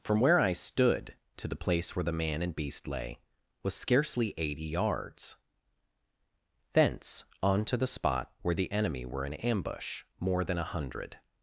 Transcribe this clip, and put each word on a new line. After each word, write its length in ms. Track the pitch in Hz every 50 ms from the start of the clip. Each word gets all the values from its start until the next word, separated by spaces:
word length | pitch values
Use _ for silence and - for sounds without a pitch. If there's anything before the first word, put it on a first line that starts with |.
| _
From 180 | - 107 107
where 200 | 120 147 175 170
I 140 | 120 95 87
stood, 600 | - - - - - 127 120 80 - - - - _ _ _ _
to 100 | - -
the 80 | 78 78
place 400 | - - - 87 85 85 - -
where 80 | 90 82
the 100 | 82 80
man 280 | 82 80 78 76 76
and 140 | 87 87 80
beast 320 | - 76 71 - - -
lay, 320 | 76 69 64 58 60 62 - _ _ _ _ _ _ _ _ -
was 120 | 98 -
scarcely 580 | - - - 123 135 151 - - 123 117 104 -
eighty 260 | - 82 76 73 78 80
yards; 720 | 78 76 87 104 107 82 55 95 - - - - - - _ _ _ _ _ _ _ _ _ _ _ _ _ _ _ _ _ _ _ _ _ _ _ _ _ _ _ _
thence, 520 | 156 151 98 64 - - - - - - _ _ _ -
on 220 | 98 98 101 107
to 120 | - -
the 100 | 113 131
spot 460 | 127 - - - 76 65 64 - - _ _
where 140 | - 87 85
the 160 | 85 92 -
enemy 340 | 101 104 107 92 73 64 62
were 200 | 62 62 67 67
in 80 | 71 73
ambush, 680 | - - 123 117 101 80 - - - - - - - - _ _ _
more 260 | 90 92 92 90 90
than 120 | 82 90
a 60 | 85 78
hundred. 540 | - - 85 73 64 55 53 50 50 - - _ _ _ _